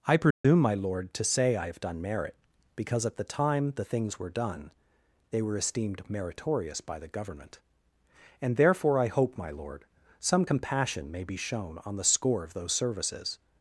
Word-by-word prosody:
I 150 +3 +7
presume, 155 0 +6
my 125 -10 +5
Lord, 95 -2 -3
to - - -3
say 125 +2 +4
I 85 -5 -3
have 85 - -10
done 85 -2 -6
merit, 105 +4 -4 0.4
because 115 +1 -1
at 115 - -3
the - - -3
time 145 -1 +1
the 135 - -5
things 110 -4 -3
were 90 -1 -8
done, 90 -9 -5 0.6
they 110 0 0
were 105 -1 -2
esteemed 100 -3 -2
meritorious 95 -5 -3
by 80 - -9
the 80 - -13
government; 95 -6 -10 0.8
and 125 -2 0
therefore 155 -1 +6
I 125 -2 +3
hope, 130 -1 +1
my 90 -8 -8
Lord, 75 -1 -12 0.3
some 180 0 +4
compassion 135 - -1
may 90 +2 -7
be 95 -1 -7
shown 90 -6 -5
on 100 -1 -6
the 95 - -7
score 120 -7 +5
of 80 - -16
those 85 0 -3
services. 115 -8 -1
105 Hz, 185 wpm, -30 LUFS, 90-130 Hz, 0.8 s, I